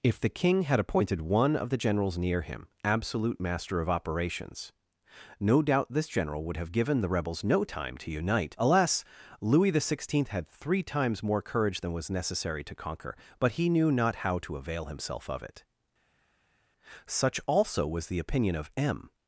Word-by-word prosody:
If 125 -4 +3
the - - +1
King 185 +1 +3
had 140 -6 +3
appointed 95 -4 +1
one 110 - +4
of 125 - -2
the 130 - +1
generals 105 -6 +1
near 90 0 0
him - - -11 0.2
absolute 110 +2 0
master 90 0 -2
of 80 - -4
operations, 85 0 -3 0.7
no 115 +9 +5
doubt 135 -4 +2
this 155 +2 0
general 75 - -2
would 85 0 -5
have 85 0 -6
given 120 +5 +2
the 95 - -1
rebels 85 -2 -2
no - - +4
time 65 0 -7
to - - -8
unite... 85 +3 -1
Alas! - - +5 0.4
Louis 150 - +5
the 155 - +3
Sixteenth. 145 -2 0
had 90 -6 -5
three 185 - -1
times 125 - -1
more 105 -1 0
courage 105 -5 0
than 85 -2 -4
was 85 +1 -6
necessary 90 -5 -3
to - - -13
conquer, - - -9 0.2
but 125 - +4
he 170 +8 +1
knew 160 -2 +4
not 115 -4 +2
how 90 -2 -1
to 85 -3 -9
avail 80 +4 -6
himself 75 -2 -8
of - - -5
it." - - -15 1.4
Such - - +1
also - - +3
was 80 +2 -4
the 90 0 -3
opinion 100 - 0
of 75 -1 -7
M. 140 +1 -1
100 Hz, 185 wpm, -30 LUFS, 85-130 Hz, 1.4 s, no